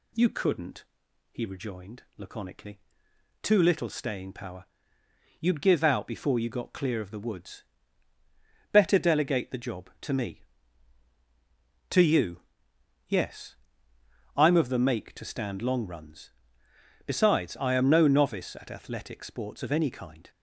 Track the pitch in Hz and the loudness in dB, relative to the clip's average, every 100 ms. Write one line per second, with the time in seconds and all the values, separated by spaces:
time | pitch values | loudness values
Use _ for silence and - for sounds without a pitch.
0 | _ - 240 - 165 110 87 - _ _ | _ 0 0 2 -2 -2 -8 -12 _ _
1 | _ _ _ - 104 92 107 92 90 127 | _ _ _ -6 -6 -6 -10 -10 -14 -18
2 | _ - 98 113 92 - 104 98 _ _ | _ -16 -12 -8 -10 -10 -16 -16 _ _
3 | _ _ _ _ - 214 170 165 113 - | _ _ _ _ 2 4 4 2 -4 -6
4 | 120 101 95 - 95 90 - _ _ _ | -6 -6 -8 -10 -12 -12 -18 _ _ _
5 | _ _ _ _ 165 151 190 165 156 113 | _ _ _ _ -2 2 2 4 4 2
6 | - 117 151 123 117 123 117 - 135 113 | -2 -4 0 0 -2 -6 -8 -6 -4 -4
7 | 98 107 113 95 - - _ _ _ _ | -6 -8 -6 -8 -12 -20 _ _ _ _
8 | _ _ _ _ _ _ _ 208 190 190 | _ _ _ _ _ _ _ 4 4 2
9 | 170 151 143 131 - 123 123 90 - _ | 4 2 2 -2 -2 -6 -6 -8 -10 _
10 | - 135 104 - - _ _ _ _ _ | -4 -2 -4 -8 -20 _ _ _ _ _
11 | _ _ _ _ _ _ _ _ _ 180 | _ _ _ _ _ _ _ _ _ 4
12 | 165 156 95 85 _ _ _ _ _ _ | 6 4 2 -6 _ _ _ _ _ _
13 | _ 190 135 - - _ _ _ _ _ | _ -2 -2 -8 -20 _ _ _ _ _
14 | _ _ _ - 160 175 123 127 131 117 | _ _ _ 4 6 6 2 2 2 0
15 | - - 113 - 104 98 120 127 98 85 | -6 -14 -10 -6 -6 -4 -2 -2 -4 -10
16 | 76 78 - _ _ _ _ _ _ _ | -14 -20 -20 _ _ _ _ _ _ _
17 | - - 214 139 90 - 135 127 131 160 | -6 2 4 2 -2 -4 0 2 6 6
18 | 156 139 143 101 - - - 107 - 117 | 6 6 2 -2 -10 -14 -12 -12 -8 -10
19 | - - - - 107 - 120 151 147 - | -8 -14 -12 -8 -8 -8 -2 0 0 -4
20 | 85 78 - _ | -16 -16 -20 _